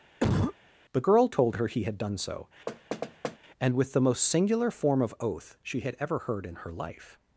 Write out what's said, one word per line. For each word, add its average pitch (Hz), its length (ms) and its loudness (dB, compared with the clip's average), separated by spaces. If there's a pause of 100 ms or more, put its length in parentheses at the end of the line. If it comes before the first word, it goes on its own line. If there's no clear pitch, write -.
(920)
The 143 80 2
girl 226 260 6
told 120 280 2
her 113 120 -2
he 107 160 -2
had 107 140 -4
done 104 200 -4
so, - 300 -8 (1120)
and 127 140 2
with 131 180 0
the 135 100 4
most 127 220 2
singular 220 460 2
form 139 320 0
of 113 180 0
oath 87 420 -6
she - 200 -6
had 123 180 -6
ever 156 200 -4
heard 101 260 -6
in 87 100 -12
her - 160 -12
life. - 460 -12 (180)